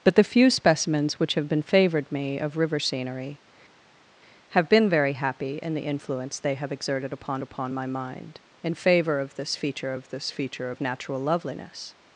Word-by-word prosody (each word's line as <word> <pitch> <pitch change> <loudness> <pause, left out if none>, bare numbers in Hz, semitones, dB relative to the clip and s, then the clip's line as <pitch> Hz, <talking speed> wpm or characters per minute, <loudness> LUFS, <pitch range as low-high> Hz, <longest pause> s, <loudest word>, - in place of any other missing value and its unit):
But 190 -2 +6
the 215 - +10
few 250 +5 +7
specimens 155 - +3
which 160 -2 +1
have 155 -3 -1
been 150 0 +1
favored 165 -4 +3
me 140 -1 -3
of 150 +1 -4
river 160 -2 +1
scenery, 130 0 -4 1.1
have 175 -4 +2
been 220 0 +8
very 145 -6 +3
happy 135 +2 -4
in 165 -1 -4
the 150 -1 -5
influence 140 -2 -5
they 140 -2 -1
have 140 +1 -7
exerted 135 -1 -4
upon 135 -1 -6
upon 130 0 -7
my 130 0 -5
mind, 130 +4 -8 0.2
in 165 0 -3
favor 165 -5 +3
of 135 +1 -7
this 140 +2 -3
feature 135 -2 -4
of 130 0 -10
this 130 +2 -5
feature 125 -2 -6
of 125 - -10
natural 130 0 -4
loveliness. 165 +5 -4
145 Hz, 185 wpm, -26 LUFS, 135-160 Hz, 1.1 s, the